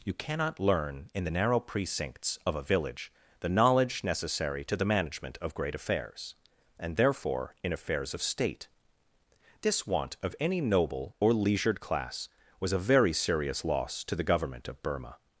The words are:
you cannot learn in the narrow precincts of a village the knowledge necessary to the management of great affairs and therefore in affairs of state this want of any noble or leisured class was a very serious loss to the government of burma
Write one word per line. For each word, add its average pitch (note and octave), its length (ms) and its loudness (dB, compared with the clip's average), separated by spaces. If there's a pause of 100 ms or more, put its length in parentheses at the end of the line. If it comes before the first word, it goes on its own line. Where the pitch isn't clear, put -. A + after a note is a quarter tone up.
you G2 100 -2
cannot D#3 460 -4
learn D#2+ 540 0
in F#2+ 120 -4
the E2+ 120 0
narrow A#2 220 4
precincts - 840 -6
of E2+ 100 0
a D2 80 -4
village C#2+ 480 0 (300)
the - 80 -2
knowledge B2+ 540 4
necessary D#2 640 -2
to - 100 0
the F#2+ 100 0
management F2+ 540 -2
of E2 140 -6
great D2 220 -4
affairs - 580 -6 (460)
and E2+ 180 -4
therefore D#2 560 0 (100)
in F2+ 80 -2
affairs D2+ 440 -4
of - 80 -6
state - 440 -4 (920)
this - 240 0
want D#2+ 380 -2
of F2+ 160 -4
any F3+ 200 0
noble E2+ 600 2
or A2 140 6
leisured G#2 480 2
class - 480 -4 (300)
was F#2+ 140 0
a F#2+ 60 2
very G#2+ 340 6
serious D2+ 500 -2
loss C#2 420 -2
to - 100 -4
the E2 80 -2
government D2+ 440 2
of - 140 -10
burma C2+ 360 -6 (240)